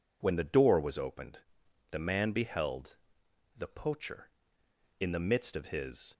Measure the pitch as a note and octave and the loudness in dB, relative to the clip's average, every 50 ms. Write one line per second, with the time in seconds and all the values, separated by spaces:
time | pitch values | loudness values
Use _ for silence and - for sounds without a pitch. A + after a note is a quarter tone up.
0 | _ _ _ _ - F#2+ F2+ E2+ E2 D2 - C3+ C#3 B2 G2 E2 D2 D2 - C#2+ | _ _ _ _ 0 0 2 2 -2 4 6 8 8 8 8 6 4 0 -4 -4
1 | C2+ C2 - - C2 A#1+ - - _ _ _ _ _ _ _ _ _ _ - D#2 | -6 -6 -8 -10 -14 -14 -14 -20 _ _ _ _ _ _ _ _ _ _ -8 -4
2 | D#2+ F2+ F#2 G2 G#2+ A2 G2+ A#2 A#2 - - E2 D#2 C#2+ B1+ C2+ C2 - - _ | -2 -2 0 0 0 0 0 -2 -4 -2 -2 -2 -2 -2 -4 -6 -10 -16 -20 _
3 | _ _ _ _ _ _ _ _ _ _ _ - - - _ - - D#3 D3 - | _ _ _ _ _ _ _ _ _ _ _ -10 -10 -10 _ -6 -4 -4 -4 -4
4 | - - - - - _ _ _ _ _ _ _ _ _ _ _ _ _ _ _ | -8 -12 -12 -12 -16 _ _ _ _ _ _ _ _ _ _ _ _ _ _ _
5 | F#2+ F2+ E2+ E2+ F2 F#2+ A#2 B2 - - - D#2+ D2 - - D2+ C2+ C2 A#1+ - | -2 -2 0 0 2 2 2 0 0 -4 -8 -8 -8 -6 -6 -6 -6 -6 -10 -12
6 | - - - | -14 -14 -14